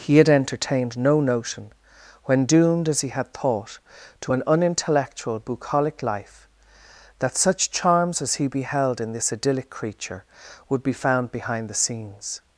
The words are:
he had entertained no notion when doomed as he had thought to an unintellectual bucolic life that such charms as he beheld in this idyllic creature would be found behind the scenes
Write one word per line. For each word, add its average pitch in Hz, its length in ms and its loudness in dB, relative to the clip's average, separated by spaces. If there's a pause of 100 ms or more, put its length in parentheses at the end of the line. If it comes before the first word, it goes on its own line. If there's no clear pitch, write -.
he 147 160 4
had 156 120 8
entertained 131 680 2
no 143 240 4
notion 120 520 -4 (500)
when 131 240 2
doomed 165 420 4
as 147 120 0
he 135 80 -6
had 127 240 -6
thought 110 440 -2 (440)
to 131 120 -2
an 131 160 0
unintellectual 151 960 0
bucolic 143 640 -2
life 104 440 -6 (720)
that 131 180 -2
such - 360 0
charms 175 500 2
as 131 120 -2
he 143 120 -2
beheld 135 540 -2
in 113 100 -4
this 113 220 -4
idyllic 131 380 -2
creature - 540 -10 (440)
would 135 160 -2
be 131 80 0
found 127 400 -2
behind 113 360 -6
the 104 60 -12
scenes 107 680 -6 (140)